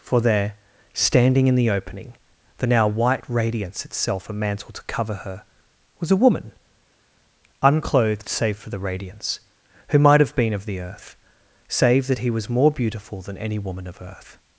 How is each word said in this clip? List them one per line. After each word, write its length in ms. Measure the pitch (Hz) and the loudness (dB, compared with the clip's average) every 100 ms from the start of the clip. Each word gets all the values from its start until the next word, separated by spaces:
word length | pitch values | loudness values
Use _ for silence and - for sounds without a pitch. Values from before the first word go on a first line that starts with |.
For 180 | - 123 | 0 0
there, 360 | 117 107 104 - _ _ _ | 2 2 -2 -8 _ _ _
standing 540 | - - 131 123 131 131 | -4 2 4 4 4 4
in 80 | |
the 140 | 127 117 | 4 2
opening, 480 | 101 - 98 113 - _ _ _ - | 0 -4 -14 -14 -20 _ _ _ -6
the 100 | 120 | 0
now 200 | 120 107 | 2 2
white 360 | 107 120 131 - | 2 0 0 -2
radiance 560 | 120 113 113 90 - | -2 -2 -4 -6 -10
itself 440 | - - - 95 - | -10 -6 -4 -4 -6
a 40 | |
mantle 380 | 104 104 101 - | -4 -4 -4 -8
to 100 | - | -14
cover 320 | - - 110 | -8 -6 -4
her, 280 | 98 98 95 - _ _ _ _ _ | -6 -8 -12 -14 _ _ _ _ _
was 120 | 160 | -2
a 60 | 190 | 4
woman, 360 | 247 - - - _ _ _ _ _ _ _ _ _ _ | 4 2 -6 -20 _ _ _ _ _ _ _ _ _ _
unclothed 680 | 139 151 - 135 110 107 - | 2 2 2 2 2 -2 -6
save 280 | - 110 101 | -2 -2 -2
for 140 | - | -8
the 100 | 107 | -6
radiance, 600 | 98 92 92 107 - - _ _ _ _ - | -4 -6 -8 -10 -10 -10 _ _ _ _ 0
who 80 | 147 | 4
might 220 | 147 147 | 6 6
have 140 | 139 | 4
been 200 | - 113 | 2 0
of 120 | 104 107 | -2 -6
the 140 | 95 | -8
Earth, 360 | 90 85 - - _ _ _ _ _ | -8 -12 -18 -20 _ _ _ _ _
save 400 | - 123 131 131 | 2 4 4 2
that 120 | 123 | -2
he 100 | 123 | 0
was 200 | 113 104 | -2 -2
more 220 | 120 151 | 2 2
beautiful 500 | 143 113 104 - 95 | 2 -4 -4 -10 -12
than 160 | 92 98 | -10 -8
any 200 | 107 107 | -4 -4
woman 280 | 98 92 90 | -4 -8 -10
of 140 | - | -12
Earth. 400 | 92 - - - _ | -14 -16 -20 -20 _